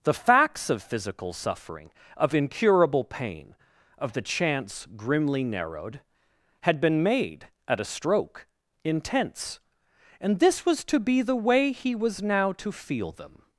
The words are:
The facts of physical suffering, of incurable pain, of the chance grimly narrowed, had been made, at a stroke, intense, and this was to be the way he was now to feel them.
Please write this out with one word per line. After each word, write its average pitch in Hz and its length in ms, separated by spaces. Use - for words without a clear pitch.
The 151 120
facts - 560
of 110 100
physical 98 500
suffering, 80 600
of 147 160
incurable 156 680
pain, 85 520
of 127 140
the 127 100
chance 143 720
grimly 139 480
narrowed, 92 580
had 160 200
been 160 220
made, 190 460
at 120 120
a 104 60
stroke, - 640
intense, - 760
and 190 220
this 349 240
was 330 220
to 294 140
be 254 200
the 254 160
way 247 360
he 247 220
was 214 280
now 196 320
to 202 180
feel 104 400
them. - 300